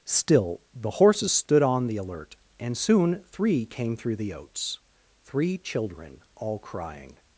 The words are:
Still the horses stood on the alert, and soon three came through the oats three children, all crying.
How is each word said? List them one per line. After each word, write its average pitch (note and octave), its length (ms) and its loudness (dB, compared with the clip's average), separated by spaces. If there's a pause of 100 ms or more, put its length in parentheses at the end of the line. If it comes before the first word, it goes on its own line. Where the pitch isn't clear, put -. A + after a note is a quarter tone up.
Still F#2+ 560 2 (120)
the A2 180 -6
horses G3+ 400 4
stood - 320 2
on B2+ 240 2
the A2 100 -4
alert, F#2 400 -10 (220)
and A#2+ 180 -6
soon F3 480 2
three F3+ 420 -2
came A#2 300 -4
through A2 220 -4
the G2+ 160 -6
oats - 460 -10 (500)
three F3 300 -2
children, D#2+ 640 -8 (140)
all G#2+ 220 -6
crying. D2+ 600 -12 (180)